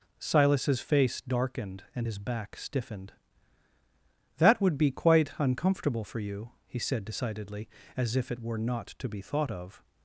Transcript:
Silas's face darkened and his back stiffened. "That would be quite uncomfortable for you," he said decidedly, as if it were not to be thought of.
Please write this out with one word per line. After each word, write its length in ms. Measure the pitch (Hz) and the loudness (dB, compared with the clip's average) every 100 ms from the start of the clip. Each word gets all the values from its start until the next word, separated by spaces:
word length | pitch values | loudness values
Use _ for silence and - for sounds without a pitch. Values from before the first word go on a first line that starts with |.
| _ _ | _ _
Silas's 640 | - 156 143 143 - 131 | 2 4 6 4 2 -2
face 400 | - 143 131 - | 2 4 4 0
darkened 640 | - 123 131 - 98 95 - | -4 -2 -2 -4 -8 -10 -10
and 120 | 123 | -6
his 140 | 120 101 | -4 -4
back 380 | 101 117 104 - | -4 -4 -6 -12
stiffened. 560 | - 131 - 101 95 _ _ _ _ _ _ _ _ _ _ _ _ - | -6 -6 -4 -10 -10 _ _ _ _ _ _ _ _ _ _ _ _ 4
"That 240 | 170 247 | 4 6
would 160 | 190 143 | 2 4
be 140 | 147 | 0
quite 400 | - 165 165 151 - | 4 6 6 4 0
uncomfortable 680 | 135 127 185 190 147 117 | 0 2 0 2 -2 -2
for 160 | 104 117 | -4 -6
you," 300 | 101 101 113 _ _ | -4 -6 -8 _ _
he 120 | 120 | -6
said 260 | - 117 | -2 -4
decidedly, 640 | 101 - 120 107 104 104 110 - - - | -4 -6 -4 -4 -6 -8 -10 -14 -10 -4
as 200 | 120 123 | 0 0
if 140 | - | -2
it 120 | 120 | -4
were 160 | 113 113 | -4 -2
not 300 | 113 120 98 - | -2 -2 -6 -8
to 100 | 110 | -6
be 140 | 101 | -6
thought 300 | - 147 135 | -4 -2 -2
of. 300 | 92 90 - _ _ | -4 -8 -14 _ _